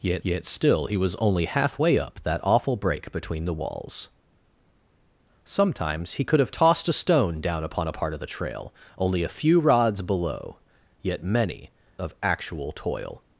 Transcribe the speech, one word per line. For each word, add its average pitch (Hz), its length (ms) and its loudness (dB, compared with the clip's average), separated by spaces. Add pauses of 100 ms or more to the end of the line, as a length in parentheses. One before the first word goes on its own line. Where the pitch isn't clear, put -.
Yet 90 240 -2
yet 90 240 -2
still 107 400 2
he 104 120 -2
was 92 180 0
only 92 300 2
halfway 143 520 0
up - 240 -4
that 78 220 -2
awful 120 340 2
break 82 340 -2
between 82 340 -4
the 85 100 -2
walls. - 540 -8 (1300)
Sometimes 85 680 0
he 139 100 -2
could 143 160 4
have 131 120 2
tossed - 360 4
a 156 60 2
stone 95 480 2
down 82 220 -2
upon 82 240 -2
a 82 40 -2
part 78 220 -4
of 73 60 -8
the 73 80 -6
trail, 55 460 -8 (260)
only 92 240 2
a 80 60 -2
few 165 300 4
rods 120 440 4
below, 76 560 -2 (420)
yet 87 220 -4
many, 95 480 -2 (260)
of 87 260 -6
actual 82 480 -2
toil. 52 500 -6 (180)